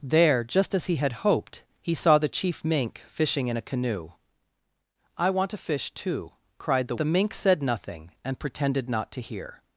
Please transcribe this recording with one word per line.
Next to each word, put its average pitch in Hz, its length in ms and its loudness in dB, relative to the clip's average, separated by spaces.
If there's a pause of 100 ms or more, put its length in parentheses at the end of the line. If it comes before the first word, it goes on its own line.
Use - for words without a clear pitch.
There, 143 400 4
just 185 300 0
as 185 120 0
he 175 100 0
had 135 180 0
hoped, - 500 0 (160)
he 170 140 -4
saw 156 240 6
the 151 120 2
chief - 360 -4
mink 151 420 0
fishing 147 400 -2
in 120 100 -2
a 117 40 -2
canoe. 110 500 -4 (1040)
'I 175 140 2
want 190 200 0
to 208 60 -8
fish - 340 -4
too,' 113 400 -6 (260)
cried 131 300 0
the 160 80 -2
the 151 80 -2
mink 180 300 0
said 185 280 2
nothing 95 500 -4 (120)
and 131 140 -4
pretended 139 520 -2
not 110 220 -2
to - 80 -8
hear. 101 440 -10 (140)